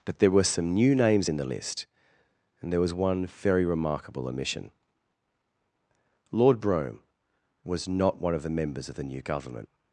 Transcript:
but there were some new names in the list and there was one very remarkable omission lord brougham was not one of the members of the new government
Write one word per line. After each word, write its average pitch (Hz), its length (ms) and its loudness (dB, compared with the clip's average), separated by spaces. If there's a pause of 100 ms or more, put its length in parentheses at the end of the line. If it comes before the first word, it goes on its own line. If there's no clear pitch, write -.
but - 140 -8
there 98 120 8
were 98 120 6
some 87 300 -2
new 123 220 4
names 107 340 4
in 78 100 -2
the 69 80 -4
list - 400 -8 (760)
and 85 100 -6
there 87 100 2
was 87 120 0
one 92 340 0
very 92 380 2
remarkable 78 640 -2
omission 64 440 -8 (1600)
lord 117 300 4
brougham 78 420 -2 (640)
was 87 240 -6
not 92 320 0
one 85 140 0
of 76 80 -4
the 80 60 -6
members 73 400 -4
of 60 60 -14
the 73 80 -10
new 67 180 -8
government 64 480 -8 (240)